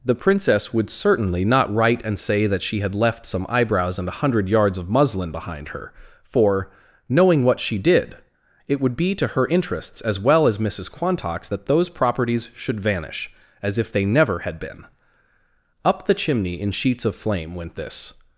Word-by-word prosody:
The 125 - +1
Princess 195 - +2
would 110 -2 0
certainly 100 - +2
not 115 -2 +3
write 115 +2 +2
and 110 -2 -3
say 105 +5 +1
that 95 -4 -2
she 110 - -1
had 100 -1 -3
left 115 +1 0
some 95 -3 -1
eyebrows 105 -6 0
and 90 - -5
a 90 - -7
hundred 115 -10 +1
yards 105 -3 +3
of 90 0 -8
muslin 110 - +2
behind 80 -2 -10
her, - - -11 0.3
for, 95 -2 +1 0.4
knowing 170 0 +5
what 125 0 +3
she 110 - -1
did, 95 - +2 0.5
it 140 0 -1
would 130 -2 0
be 180 +7 0
to - - 0
her 130 -1 0
interests 180 +1 -2
as 105 -4 -2
well 150 +9 +5
as 105 - +1
Missus 100 -3 -2
Quantock's 155 - -4
that 100 -1 -6
those 165 +6 +2
properties 120 -5 -1
should 110 - -5
vanish, 95 -6 -4 0.3
as 100 +1 -3
if 115 - -2
they 100 -1 0
never 105 - +3
had 80 -2 -7
been. - - -12 1.0
Up 190 +1 +1
the 200 - +4
chimney 115 - -2
in 100 0 -2
sheets 120 +5 0
of 110 - -1
flame 90 -6 -4
went 85 -1 -11
this - - -5
110 Hz, 190 wpm, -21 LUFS, 95-130 Hz, 1.0 s, knowing